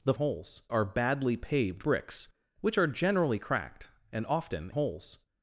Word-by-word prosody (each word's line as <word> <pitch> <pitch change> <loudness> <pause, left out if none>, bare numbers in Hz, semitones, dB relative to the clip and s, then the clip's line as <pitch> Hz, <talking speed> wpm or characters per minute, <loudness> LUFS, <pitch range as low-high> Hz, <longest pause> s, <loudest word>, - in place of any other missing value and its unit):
The 135 -1 +4
holes 145 +2 -3
are 110 -2 +2
badly 120 +4 +2
paved 110 - -1
bricks, - - -1 0.3
which 215 +1 +1
are 185 -4 +7
generally 170 - +3
cracked, - - -3 0.2
and 110 0 -3
often 150 - -2
holes. 145 +4 -3
135 Hz, 145 wpm, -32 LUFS, 110-160 Hz, 0.3 s, are